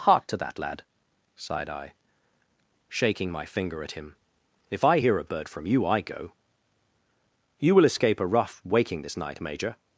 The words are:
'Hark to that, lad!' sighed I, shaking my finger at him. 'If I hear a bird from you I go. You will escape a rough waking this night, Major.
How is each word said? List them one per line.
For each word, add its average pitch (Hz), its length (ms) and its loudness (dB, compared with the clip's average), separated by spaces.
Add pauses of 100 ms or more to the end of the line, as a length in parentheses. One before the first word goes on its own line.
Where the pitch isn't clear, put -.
'Hark 180 240 6
to - 120 -6
that, 71 200 -8
lad!' 73 240 -8 (540)
sighed 76 340 -8
I, 71 240 -12 (960)
shaking 98 400 -2
my 78 160 -6
finger 80 380 -4
at 73 80 -10
him. 76 240 -14 (560)
'If 101 120 -2
I 160 160 6
hear 120 200 4
a 73 80 -6
bird 78 240 -8
from 76 160 -10
you 110 200 2
I 104 140 2
go. 76 360 -10 (1200)
You 175 160 4
will 190 80 10
escape 113 380 2
a 95 40 0
rough 104 380 0
waking 92 380 0
this 73 160 -10
night, 73 240 -8
Major. 76 340 -6 (240)